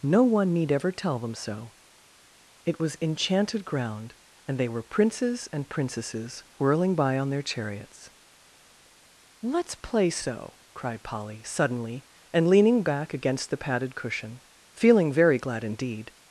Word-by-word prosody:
no 190 - +6
one 210 -7 +4
need 165 -3 +1
ever 145 +6 +2
tell 180 -8 -3
them 115 -1 -7
so; 110 0 -9 0.9
it 170 0 -1
was 160 -1 -2
enchanted 195 +7 +1
ground, 115 - -6 0.3
and 135 -2 -3
they 130 -2 +1
were 115 0 -5
princes 225 - 0
and 145 -3 -5
princesses 120 -3 -6
whirling 160 +7 +3
by 135 -4 +2
on 135 0 -2
their 140 +1 -2
chariots. 105 -6 -7 1.3
"Let's 335 +9 -2
play 210 -7 +1
so," 165 - -6 0.2
cried 120 -3 -8
Polly, 105 0 -10
suddenly, 120 +3 -2 0.3
and 170 0 +5
leaning 210 +6 +8
back 155 -3 -2
against 135 -2 -2
the - - -1
padded 130 -2 -3
cushion, 120 0 -6 0.3
feeling 215 -11 +6
very 165 -3 +7
glad 120 -3 -5
indeed. 110 0 -6
140 Hz, 145 wpm, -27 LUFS, 120-180 Hz, 1.3 s, leaning